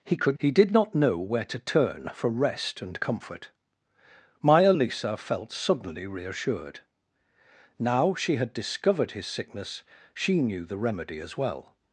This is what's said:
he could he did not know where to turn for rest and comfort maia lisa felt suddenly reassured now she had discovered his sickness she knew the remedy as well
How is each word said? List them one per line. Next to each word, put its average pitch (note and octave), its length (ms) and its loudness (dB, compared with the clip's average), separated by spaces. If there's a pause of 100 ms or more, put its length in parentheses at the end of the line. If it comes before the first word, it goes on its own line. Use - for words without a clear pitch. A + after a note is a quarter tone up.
he - 140 0
could C#3 220 0
he C#3+ 120 2
did F#3+ 220 6
not G#3+ 220 4
know C3+ 240 4
where G#2 280 -2
to - 120 -10
turn G2+ 560 0
for - 160 0
rest - 500 -4
and F#2 200 -10
comfort - 500 -6 (920)
maia E3+ 300 8
lisa A2+ 460 0
felt G#2 340 -6
suddenly F#2+ 560 -2
reassured F2+ 760 -6 (960)
now B2 360 2
she D#3 220 0
had A#2 160 -2
discovered D3 600 0
his G2+ 140 -8
sickness - 560 -10 (300)
she F#3 280 2
knew G2 240 0
the G2 120 -6
remedy F#2+ 420 -4
as - 180 -10
well G2+ 380 -6 (180)